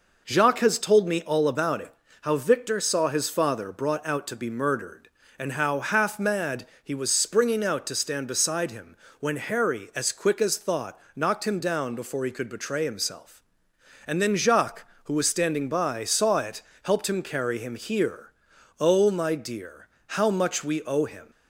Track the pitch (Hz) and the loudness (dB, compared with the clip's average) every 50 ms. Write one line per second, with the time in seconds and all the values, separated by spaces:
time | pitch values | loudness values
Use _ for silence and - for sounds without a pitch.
0 | _ _ _ _ _ - 123 170 214 247 247 - 240 220 170 - - 180 214 214 | _ _ _ _ _ 0 4 6 6 6 6 6 4 2 4 2 4 6 6 6
1 | 196 175 170 165 - - 156 156 151 147 127 147 160 170 143 113 87 - _ _ | 6 6 -2 -2 0 0 2 4 4 2 2 2 0 0 -2 -2 -6 -12 _ _
2 | _ _ - _ - 151 151 143 123 165 247 247 247 - 220 202 - - 196 170 | _ _ -20 _ -2 0 0 0 6 6 4 4 4 -4 -4 -2 0 0 2 2
3 | 160 147 135 151 143 - - 170 160 147 135 110 101 95 95 - 135 147 151 151 | 2 2 0 -2 -2 -2 0 2 2 2 2 -2 -6 -10 -6 -4 -2 -2 -2 -2
4 | - 156 147 143 - - 123 110 123 117 113 117 139 143 139 117 98 82 - - | -2 -2 -4 -2 -4 -8 -10 -6 -6 -6 -4 -2 0 0 0 -2 -4 -12 -16 -20
5 | _ - _ _ _ _ _ - 135 139 127 151 151 147 143 143 - - 202 220 | _ -20 _ _ _ _ _ -8 -8 -6 -2 -2 0 0 0 -2 -2 0 2 2
6 | 214 202 - - 202 208 208 196 175 147 131 127 - - - _ _ - 139 135 | 2 0 -2 -2 -2 0 0 0 -2 -4 -4 -6 -8 -18 -20 _ _ -8 -6 -4
7 | 135 123 - - - - - 220 240 233 226 214 214 190 165 135 - - 135 - | -2 0 0 0 -2 0 -2 -2 0 0 -2 0 0 -2 -2 -4 -4 -6 -6 -6
8 | - - 143 143 135 120 127 - - 160 156 170 175 156 113 110 90 85 85 _ | -4 -4 -6 -6 -6 -4 -2 -2 -2 0 0 -4 -4 -4 -6 -12 -16 -18 -20 _
9 | - - - _ - 147 151 135 - - 208 233 233 180 131 107 98 - _ 131 | -20 -20 -14 _ -4 -4 -4 -4 -4 -4 -2 0 0 0 -2 -4 -8 -8 _ -4
10 | 127 - - - - 196 202 - 220 190 - - - - 175 147 117 95 - - | -4 -4 -4 0 0 0 2 2 0 0 0 -2 -2 -2 -2 -2 -4 -8 -12 -16
11 | - - _ 131 151 180 208 214 - 214 208 180 165 175 170 156 139 123 117 120 | -20 -18 _ -2 0 0 0 0 -2 -2 -2 -2 -2 -2 -2 -2 -2 -4 -6 -8
12 | 120 - - 135 131 131 127 - 131 113 120 104 - - 139 147 160 143 110 95 | -8 -6 -4 -4 -4 -4 -4 -6 -8 -8 -8 -10 -8 -6 -2 -2 -2 -4 -2 -4
13 | - - 92 80 - - - - _ _ _ _ _ _ _ _ _ - - - | -4 -4 -6 -8 -18 -20 -20 -20 _ _ _ _ _ _ _ _ _ -20 -20 -16
14 | - - 151 175 202 208 208 180 - 220 233 208 143 - - - - - - _ | -8 -4 0 0 2 2 2 2 4 4 4 4 4 2 -6 -14 -20 -20 -20 _
15 | _ - 147 151 143 - - 175 170 165 156 147 143 131 147 175 175 151 120 113 | _ -2 -2 0 0 0 0 0 0 0 0 -2 -2 -2 -2 -2 0 -2 -2 -4
16 | 110 - - - 214 220 202 156 113 107 110 - _ _ - - _ - 202 202 | -2 -2 2 2 4 4 4 2 0 -2 -10 -14 _ _ -20 -10 _ 0 0 2
17 | - - 196 190 - - 151 139 127 120 120 113 117 127 120 113 - - 220 208 | 2 -2 -4 -4 -4 -4 -4 -2 -2 -2 -2 -4 -6 -8 -10 -10 -6 -2 0 2
18 | 170 117 85 - - - _ _ _ _ _ - - _ _ _ 147 165 185 190 | 2 0 -2 -8 -18 -20 _ _ _ _ _ -20 -20 _ _ _ 4 4 6 6
19 | 202 208 190 175 165 160 160 147 110 120 120 104 90 85 78 - - _ _ _ | 6 4 4 2 0 0 -2 -2 -4 -8 -8 -8 -10 -12 -16 -18 -20 _ _ _
20 | _ - - 190 208 220 196 185 180 170 - - - 147 156 156 - 123 139 151 | _ -8 -2 2 2 2 4 2 2 0 0 -4 -2 -2 -2 -2 -2 0 0 0
21 | 156 117 101 90 90 - _ _ _ | 0 0 -4 -14 -18 -20 _ _ _